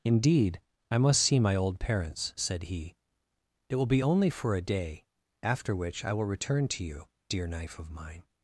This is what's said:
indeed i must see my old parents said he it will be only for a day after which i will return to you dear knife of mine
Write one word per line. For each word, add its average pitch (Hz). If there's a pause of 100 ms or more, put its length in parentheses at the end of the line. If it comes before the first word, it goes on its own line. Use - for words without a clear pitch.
indeed 117 (300)
i 117
must 139
see 139
my 101
old 95
parents 90
said 87
he 82 (720)
it 135
will 131
be 131
only 175
for 113
a 92
day 87 (380)
after 113
which 87
i 101
will 107
return 131
to -
you 78 (240)
dear 90
knife 82
of 80
mine 78 (220)